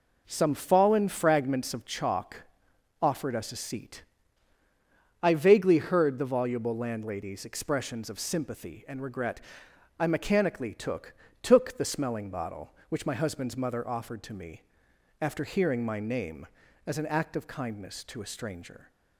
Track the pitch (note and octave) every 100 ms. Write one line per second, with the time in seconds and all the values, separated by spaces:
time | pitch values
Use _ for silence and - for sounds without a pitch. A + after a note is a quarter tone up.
0 | _ _ _ - D#3 C3+ - F#3 G3+ G#3+
1 | G3+ - E3 D#3 C3 C3 B2 A#2+ - -
2 | C3+ F#2 - - - _ _ _ _ _
3 | D#3 C3 C#3 A#2 - A#2 - A2+ - -
4 | - _ _ _ _ _ _ _ _ _
5 | _ _ F3 D#3+ F3 G#3 F#3 D#3+ - F3+
6 | D3+ B2+ C3+ B2+ B2 A#2+ A#2 A2+ A#2+ A2+
7 | A2 G2+ G2+ G2 A#2 - - C#3 - A#2
8 | A2 G2+ - F3 B2 F#2 F#2 D#2 - C3+
9 | C3+ B2 A#2+ - - - - - _ -
10 | E3+ D#3+ - G#3 F#3+ - A#2+ - - E2
11 | - - - _ - B3 - - C#3+ -
12 | C3+ A2+ G2+ F#2 E2+ D#2 - _ _ D#3
13 | D#3+ A#2+ D#3 - B2+ C3 B2+ A#2 A#2+ A#2
14 | - A2+ - G#2 E2+ D#2+ _ _ _ _
15 | _ _ D3+ - C#3+ G3 F3 A#2+ A#2 G#2+
16 | G#2+ B2 F2 D#2 - _ _ _ - D3
17 | D3+ D3+ D#3+ D#3 - - A#2+ G#2 F#2+ -
18 | - A#2+ F#2+ - A2+ F2+ F2+ G2 - _
19 | _